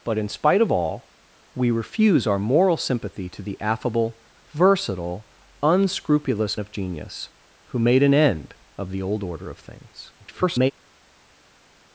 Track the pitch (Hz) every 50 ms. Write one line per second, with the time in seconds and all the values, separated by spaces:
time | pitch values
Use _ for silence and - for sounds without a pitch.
0 | _ 120 110 107 104 101 - - - 147 175 202 226 175 117 90 85 80 95 123
1 | - _ _ _ _ _ _ _ _ _ _ 131 127 120 113 113 110 - - -
2 | 214 220 185 131 104 113 101 98 101 110 131 160 190 190 170 - - - 127 117
3 | - 98 _ - 92 90 - - 92 101 95 - - 107 110 - - 123 110 117
4 | 113 113 117 _ _ _ _ _ _ _ - 147 175 196 196 185 - - 95 90
5 | 85 87 90 104 - _ _ _ _ _ _ - - 151 170 190 196 185 - -
6 | - - 151 151 147 - 117 101 107 101 - - 104 - - 101 95 90 87 76
7 | 80 98 - - - - _ _ _ _ _ _ _ _ - 120 113 117 123 131
8 | 139 139 139 147 156 131 90 78 71 - - _ _ _ _ - 98 92 95 95
9 | 95 95 104 107 101 90 85 78 95 85 - - - - - - - - _ -
10 | - - _ _ - - - - 180 175 - 123 127 135 _ _ _ _ _ _
11 | _ _ _ _ _ _ _ _ _ _ _ _ _ _ _ _ _ _